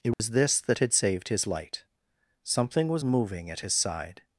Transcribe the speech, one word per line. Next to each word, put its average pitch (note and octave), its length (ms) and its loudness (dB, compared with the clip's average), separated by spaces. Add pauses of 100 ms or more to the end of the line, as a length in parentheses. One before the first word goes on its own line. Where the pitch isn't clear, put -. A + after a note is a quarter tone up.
It A#2 80 2
was A2+ 240 0
this C3+ 300 2
that - 180 0
had B2 140 2
saved F#2+ 360 0
his G#2+ 180 -2
light. E2 380 -6 (580)
Something D#3+ 460 0
was D#3+ 160 -2
moving G2+ 460 0
at E2 120 -8
his F#2+ 120 -4
side. E2 520 -4 (140)